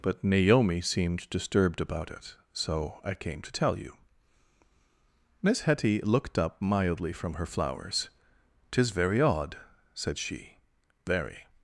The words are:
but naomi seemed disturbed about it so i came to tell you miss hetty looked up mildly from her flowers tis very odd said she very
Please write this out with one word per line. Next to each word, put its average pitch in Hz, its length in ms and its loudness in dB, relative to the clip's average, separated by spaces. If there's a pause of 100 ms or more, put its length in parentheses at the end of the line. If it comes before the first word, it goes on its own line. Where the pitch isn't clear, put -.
but - 220 -2
naomi 98 580 6
seemed 87 480 -2
disturbed 92 500 2
about 80 300 -6
it - 260 -16 (180)
so 78 500 -4
i 95 100 -6
came 80 300 -8
to - 80 -14
tell 123 280 -2
you - 200 -14 (1400)
miss 208 200 2
hetty 113 400 2
looked 110 360 0
up 82 240 -2
mildly 90 520 0
from 82 220 -6
her 82 100 -4
flowers - 640 -4 (640)
tis 123 200 2
very 92 280 2
odd 80 380 0 (360)
said - 240 -6
she - 400 -10 (480)
very 85 400 -4 (180)